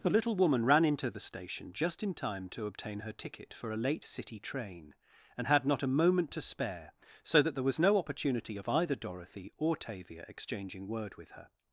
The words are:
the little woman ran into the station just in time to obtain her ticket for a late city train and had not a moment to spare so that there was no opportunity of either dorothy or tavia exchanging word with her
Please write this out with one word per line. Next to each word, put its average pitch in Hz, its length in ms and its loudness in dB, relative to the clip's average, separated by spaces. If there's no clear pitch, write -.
the 185 60 4
little 220 260 4
woman 151 300 4
ran 147 180 8
into 143 280 2
the 104 80 -8
station 92 540 -10
just 170 280 -2
in 202 140 -2
time 98 340 -4
to 113 160 -4
obtain 104 360 -6
her 110 100 -6
ticket - 420 -12
for 113 180 -6
a 110 60 -2
late 131 260 -2
city - 380 -10
train 90 560 -8
and 120 120 -4
had 143 160 6
not 139 180 2
a 131 60 2
moment 170 420 4
to 156 100 -4
spare 90 520 -6
so 151 180 6
that 131 120 0
there 131 100 -2
was 135 160 2
no 202 160 6
opportunity 123 580 -2
of 98 140 -4
either 143 260 2
dorothy 92 600 -8
or 156 180 2
tavia 90 540 -10
exchanging 98 580 -8
word 107 300 -6
with 82 140 -16
her - 180 -18